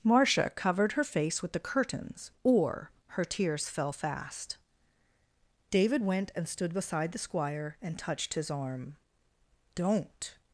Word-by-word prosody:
Marcia 250 +4 +7
covered 200 +3 +3
her 295 - +3
face 160 - 0
with 180 - -5
the 175 - -2
curtains 265 +8 -2
or 250 -3 +4 0.2
her 180 - -2
tears 160 -6 0
fell 140 - -2
fast. 140 0 -5 1.1
David 215 +7 +5
went 190 -1 0
and 175 -3 -3
stood 175 0 -2
beside 165 -4 -1
the - - -7
Squire 150 -2 -3
and 165 -2 -6
touched 160 -8 -3
his 155 -1 -3
arm. 135 -1 -6 0.8
"Don't!" 190 -1 -1
175 Hz, 135 wpm, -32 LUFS, 150-205 Hz, 1.1 s, Marcia